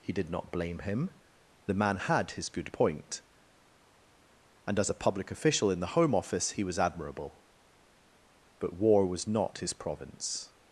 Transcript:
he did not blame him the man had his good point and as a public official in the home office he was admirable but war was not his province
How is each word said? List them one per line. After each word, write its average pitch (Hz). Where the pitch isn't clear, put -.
he -
did 90
not 85
blame 85
him 117
the 101
man 101
had 104
his -
good -
point -
and 101
as 101
a -
public 98
official 110
in 90
the 87
home 160
office 90
he 107
was 90
admirable 76
but -
war 101
was 90
not 107
his -
province -